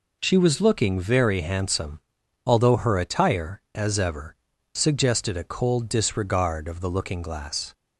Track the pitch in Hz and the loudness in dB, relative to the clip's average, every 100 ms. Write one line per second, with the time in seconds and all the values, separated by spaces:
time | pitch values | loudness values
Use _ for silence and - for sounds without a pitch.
0 | _ _ - 190 175 139 214 208 104 92 | _ _ 2 4 4 4 2 2 0 0
1 | 90 127 117 95 78 95 98 - 78 76 | 2 2 4 0 -2 -2 -2 -4 -6 -12
2 | _ _ _ _ - 117 123 120 120 95 | _ _ _ _ 2 4 4 4 2 0
3 | 90 - 185 95 80 98 _ - 107 104 | -2 0 0 0 -4 -12 _ -6 -2 -2
4 | 90 73 78 _ _ _ _ - 156 143 | -2 -4 -14 _ _ _ _ -2 0 2
5 | 131 113 - 87 - - 123 123 113 113 | 2 0 -2 -6 -8 -2 0 0 0 0
6 | 101 - 98 95 87 80 78 85 92 92 | 0 -2 -2 0 0 -2 -8 -6 -2 -2
7 | - 90 85 78 73 - - _ _ | -4 -8 -6 -8 -8 -8 -10 _ _